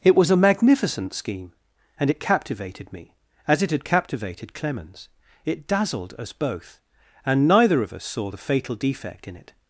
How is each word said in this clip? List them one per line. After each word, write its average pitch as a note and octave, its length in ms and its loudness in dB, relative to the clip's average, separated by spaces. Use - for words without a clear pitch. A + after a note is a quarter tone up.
It F#3 120 6
was F3+ 160 4
a F#3+ 60 6
magnificent G3 760 2
scheme, F#2 400 -10
and C#3 100 2
it D3+ 120 0
captivated G2+ 720 -4
me, F2 200 -16
as D3+ 160 2
it G3 80 0
had D3 140 -2
captivated G#2+ 680 -4
Clemens; G2 560 -10
it D#3 240 -6
dazzled E3 500 -4
us A2+ 140 -10
both, - 480 -6
and C#3 220 2
neither F#3 340 6
of G2 100 -6
us F2 120 -14
saw G2+ 280 -6
the F#2+ 80 -12
fatal C3 380 -4
defect - 500 -6
in F#2 100 -12
it. - 200 -20